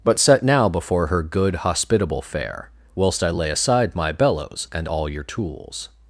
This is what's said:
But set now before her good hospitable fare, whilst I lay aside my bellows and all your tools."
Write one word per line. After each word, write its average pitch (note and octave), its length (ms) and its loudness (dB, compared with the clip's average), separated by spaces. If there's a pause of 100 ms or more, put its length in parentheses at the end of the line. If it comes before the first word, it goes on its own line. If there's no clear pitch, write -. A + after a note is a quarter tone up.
But A2 160 4
set C3+ 260 6
now C3 260 4
before E2+ 380 0
her E2+ 160 0
good F#2+ 320 0
hospitable E2+ 640 0
fare, - 480 -8 (260)
whilst F#2+ 280 0
I E2+ 60 2
lay E2+ 200 -2
aside A#2 460 0
my D#2+ 160 -2
bellows F2+ 600 -2
and E2 160 -4
all D#2 220 -2
your D2 160 -8
tools." - 640 -8 (200)